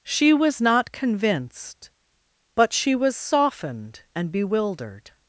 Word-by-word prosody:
She 300 0 +4
was 300 -3 +1
not 235 +1 +2
convinced, 210 - -4 0.7
but 230 -1 +4
she 270 -2 +1
was 265 -1 0
softened 155 - -3
and 170 -1 -5
bewildered. 195 - -4
220 Hz, 115 wpm, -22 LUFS, 165-265 Hz, 0.7 s, She